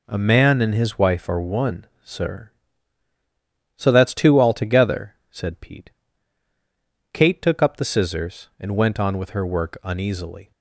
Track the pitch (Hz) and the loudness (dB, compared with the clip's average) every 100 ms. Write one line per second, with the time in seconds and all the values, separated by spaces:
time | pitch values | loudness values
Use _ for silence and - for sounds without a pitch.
0 | - 104 104 120 139 135 110 107 113 - | -6 -2 2 4 4 2 0 0 -2 2
1 | 95 87 - 87 87 104 131 90 _ _ | 0 0 -4 -4 -4 -4 -4 -6 _ _
2 | - - 87 - - _ _ _ _ _ | -20 -8 -8 -8 -18 _ _ _ _ _
3 | _ _ _ _ _ _ _ _ 139 123 | _ _ _ _ _ _ _ _ 4 4
4 | 127 - 160 143 117 110 107 123 113 - | 4 2 4 6 4 2 2 2 2 0
5 | 104 _ _ - 87 90 - 80 - _ | -10 _ _ -10 -10 -10 -18 -20 -20 _
6 | _ _ _ _ _ _ _ _ _ _ | _ _ _ _ _ _ _ _ _ _
7 | _ - 160 185 170 160 147 - - 113 | _ 0 0 2 -2 0 -2 -2 -4 -2
8 | 87 82 85 - - _ 101 101 110 107 | -2 -4 -8 -12 -20 _ -6 -2 -2 0
9 | 98 95 92 104 92 90 82 - 92 90 | -4 -4 -6 -6 -4 -4 -6 -8 -8 -6
10 | 98 92 85 90 98 _ | -6 -6 -10 -14 -20 _